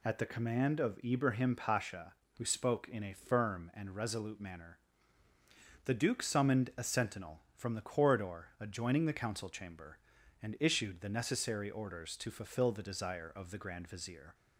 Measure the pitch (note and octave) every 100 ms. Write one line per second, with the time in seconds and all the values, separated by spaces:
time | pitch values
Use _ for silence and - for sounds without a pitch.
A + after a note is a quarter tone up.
0 | A2+ A2 A2+ A#2 A#2 A#2 C#3 D3+ B2 F#2
1 | A#2+ B2 C3+ G#2+ B2+ A#2+ - G#2 - F2+
2 | E2 _ _ - A2+ - B2+ A2+ - A#2
3 | G2+ F#2 - B2 A2+ F#2 E2+ G#2 G2 F#2+
4 | A2+ A2+ G#2+ G2+ G2 F2 E2+ E2+ _ _
5 | _ _ _ _ _ - - - - A#2
6 | E3 B3 - D3 C#3 C3 B2 - A#2 -
7 | A2 G2+ F2 D#2 _ _ A#2+ A2 - -
8 | D3 A#2+ F#2+ E2 - _ G#2+ G#2 A#2+ C#3+
9 | D#3+ D3 A#2 G2 F#2 - F2+ E2 D2+ -
10 | _ - - _ A2 - D#3+ - G#2+ F2+
11 | G2+ A2 - B2 - G#2+ G2+ - G#2 E2+
12 | D#2+ - - - G#2+ - B2+ G#2 F#2+ F#2
13 | F#2 F2+ E2 G2 F2+ G2+ G2 F2 E2+ F2+
14 | F2 E2 D2+ - _